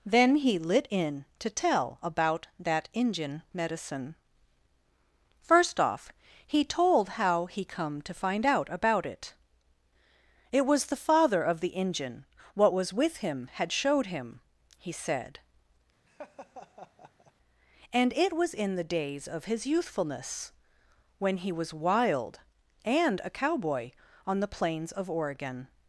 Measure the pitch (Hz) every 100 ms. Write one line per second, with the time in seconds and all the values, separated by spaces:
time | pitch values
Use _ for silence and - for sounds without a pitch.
0 | 202 233 247 294 269 185 160 220 285 196
1 | 156 143 - _ 220 - 349 233 127 120
2 | 170 160 160 165 - - 175 160 - 226
3 | 247 175 147 151 - 180 165 160 - 139
4 | 131 165 _ _ _ _ _ _ _ _
5 | _ _ _ _ - 339 349 - 135 101
6 | - - - - - 302 285 - 359 302
7 | 190 226 190 170 180 - 185 - 156 147
8 | - 175 190 202 269 247 135 175 220 214
9 | 160 98 - _ _ _ _ _ _ _
10 | _ _ _ _ _ 262 269 294 - 269
11 | - 311 311 185 151 165 180 185 190 165
12 | 131 117 - _ - - 202 180 180 190
13 | 320 - 185 139 123 - 170 - 277 294
14 | 196 165 120 117 _ _ _ _ 180 160
15 | - 139 - - _ _ _ _ _ _
16 | _ _ 285 - 247 254 202 - 185 _
17 | 160 _ _ _ _ _ _ _ - 240
18 | 247 247 370 330 349 - 196 185 170 170
19 | 143 143 - 160 190 226 247 330 339 -
20 | 160 127 - - - _ _ _ _ _
21 | _ _ 196 190 190 165 165 160 170 214
22 | 240 139 113 - _ _ _ _ 214 294
23 | 330 185 180 - 277 320 165 135 120 _
24 | _ - - 196 202 - 175 160 160 196
25 | 185 165 147 135 135 127 131 _